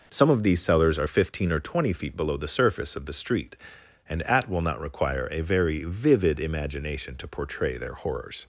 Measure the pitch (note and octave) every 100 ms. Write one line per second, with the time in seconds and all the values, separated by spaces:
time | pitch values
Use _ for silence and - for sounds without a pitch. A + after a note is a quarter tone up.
0 | _ - C#3+ B2+ G#2 E2+ - E2 D#2+ D2+
1 | D2 - F#2 - F#2 D#2+ - E3+ C#3 E2+
2 | C#2+ C#2 D#2 C#2+ D2+ - A#2+ - - -
3 | C#2 - - A2+ - - - - - _
4 | _ D#2+ - B2+ A2+ F2+ E2 C2+ D2 -
5 | C#2 C2+ B1+ D#2 E2 F#2 E2+ D#2 E2 F#2
6 | D3 B2 E2+ D2+ D#2+ D#2+ C#2+ C#2+ D2 C#2+
7 | - C2 - - C#2+ - D2 B1 B1 B1
8 | D#2+ B1 - -